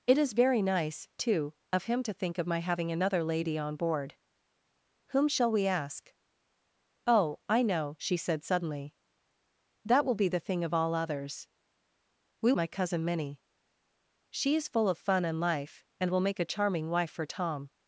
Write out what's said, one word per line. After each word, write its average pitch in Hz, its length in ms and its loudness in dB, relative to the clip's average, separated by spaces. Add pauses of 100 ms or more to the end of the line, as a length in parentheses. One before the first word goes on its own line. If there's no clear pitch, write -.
It 262 100 8
is 277 160 2
very 240 280 4
nice, 185 460 0 (100)
too, 160 360 0 (180)
of 185 140 0
him 240 180 -2
to 220 100 -4
think 175 240 -4
of 165 100 -2
my 170 120 0
having 170 320 -2
another 180 320 0
lady 160 340 -2
on 151 180 -4
board. 151 400 -2 (920)
Whom 277 200 2
shall 247 240 0
we 202 160 2
ask? 156 460 -4 (920)
Oh, 196 420 4
I 233 140 2
know," 160 380 0
she - 180 0
said 160 260 -2
suddenly; 151 520 -4 (920)
"that 262 200 4
will 254 100 2
be 190 140 2
the 175 100 0
thing 175 240 -2
of 165 100 -2
all 165 220 0
others. 147 520 -4 (920)
We 240 140 4
my 170 120 0
cousin 170 380 -2
Minnie; 160 360 -4 (880)
she - 260 0
is 311 120 -2
full 220 220 2
of 175 80 0
fun 190 260 0
and 165 160 -2
life, 160 460 -4 (120)
and 175 140 -2
will 185 80 2
make 190 220 -2
a - 100 -2
charming 185 380 -2
wife 170 220 -2
for 160 140 -4
Tom!" 147 440 -6 (180)